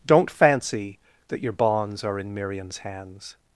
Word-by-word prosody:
Don't 160 +3 +6
fancy 110 -9 +2 0.3
that - - -6
your - - -4
bonds 110 -3 0
are 100 -2 -4
in 100 +1 -9
Miriam's 95 -2 -8
hands. 95 0 -14
100 Hz, 150 wpm, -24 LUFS, 100-110 Hz, 0.3 s, Don't